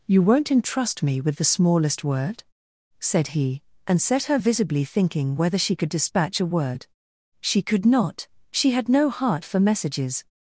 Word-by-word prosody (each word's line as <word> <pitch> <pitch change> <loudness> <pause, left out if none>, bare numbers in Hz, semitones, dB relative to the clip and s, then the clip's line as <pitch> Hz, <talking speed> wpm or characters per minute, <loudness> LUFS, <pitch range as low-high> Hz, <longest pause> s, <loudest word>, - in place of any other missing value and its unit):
"You 195 -2 +5
won't 255 +10 +3
entrust 250 - 0
me 135 -2 0
with 150 +1 -2
the 165 - -3
smallest 170 -2 +3
word?" 140 - -4 0.6
said 170 -8 0
he, 135 -2 -3 0.3
and 180 -3 +2
set 260 +7 +1
her 290 +1 +1
visibly 220 - 0
thinking 150 -4 -1
whether 175 +5 0
she 185 +1 +1
could 165 -1 -3
dispatch 175 +4 -1
a 185 - 0
word. 145 -7 -3 0.5
She 205 - +1
could 210 +2 -1
not; 250 +1 +2 0.2
she 275 -2 +3
had 250 -1 -2
no 285 +3 +4
heart 255 -2 -2
for 190 - -2
messages. 150 -11 -1
180 Hz, 175 wpm, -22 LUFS, 150-230 Hz, 0.6 s, You